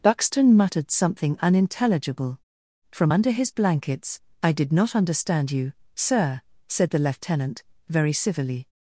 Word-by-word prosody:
Buxton 235 +3 +5
muttered 180 -7 +1
something 165 -5 0
unintelligible 170 - +1 0.5
from 155 -3 +1
under 215 +11 +3
his 250 +1 -1
blankets. 165 - -2 0.2
"I 165 - +4
did 150 -2 -2
not 210 +9 +2
understand 165 -7 0
you, 135 0 -3 0.2
sir," 170 - 0 0.3
said 180 -5 0
the 160 - 0
lieutenant, 140 0 -3 0.3
very 155 -2 +1
civilly. 140 - -3
165 Hz, 130 wpm, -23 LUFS, 140-205 Hz, 0.5 s, Buxton